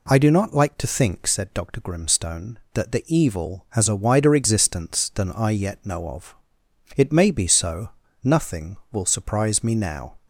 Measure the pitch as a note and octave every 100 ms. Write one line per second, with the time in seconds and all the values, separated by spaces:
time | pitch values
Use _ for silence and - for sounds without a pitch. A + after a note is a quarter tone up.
0 | - C3+ D3 E3+ G#3+ C#3+ D3 - - -
1 | A#2+ E2+ - - F#2 - F2 - - E2+
2 | D#2+ - E2+ E2 G2+ A#2 _ A#2 A2 A#2+
3 | - E3 D3 G2 D#2+ F2 _ A#2 G#2+ G2+
4 | A2 C3 D3 D3 B2 G#2+ - F2 E2 -
5 | - - F#2+ - A2 G#2+ G2 - G2 E2+
6 | E2 C2 - - _ _ _ _ _ -
7 | C3+ D#3 G3+ C3+ F#2 - F2 E2 G#2 -
8 | _ _ B2+ D#3+ - E2+ D#2 G2+ _ G#2+
9 | F2+ - - G#2+ G#2+ G2+ A2+ A2+ F#2+ D2
10 | A#1+ -